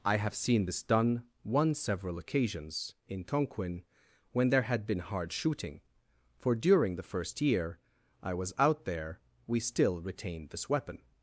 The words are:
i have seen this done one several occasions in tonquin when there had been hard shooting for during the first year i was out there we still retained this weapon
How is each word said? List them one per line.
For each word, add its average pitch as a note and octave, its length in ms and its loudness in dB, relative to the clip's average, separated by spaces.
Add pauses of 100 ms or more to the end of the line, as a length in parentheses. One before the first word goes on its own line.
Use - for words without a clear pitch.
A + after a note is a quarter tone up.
i G#2 140 4
have G#2 160 0
seen A2+ 320 2
this F2+ 180 -4
done A#2 440 2 (180)
one D3 320 2
several F#2 440 -4
occasions F2 760 -4 (140)
in F#2+ 160 -6
tonquin G2+ 580 -2 (480)
when B2+ 160 2
there C3 140 4
had G#2+ 260 -2
been G#2 120 0
hard F2 340 -6
shooting F2 480 -4 (560)
for B2 180 0
during A#2 400 4
the F2+ 80 -6
first - 380 -6
year F#2 380 0 (440)
i F#2 100 -2
was F#2 240 -4
out D3+ 280 2
there D#2+ 340 -6 (260)
we A#2 140 0
still G#2 400 2
retained E2 520 -8
this - 180 -10
weapon - 300 -4 (240)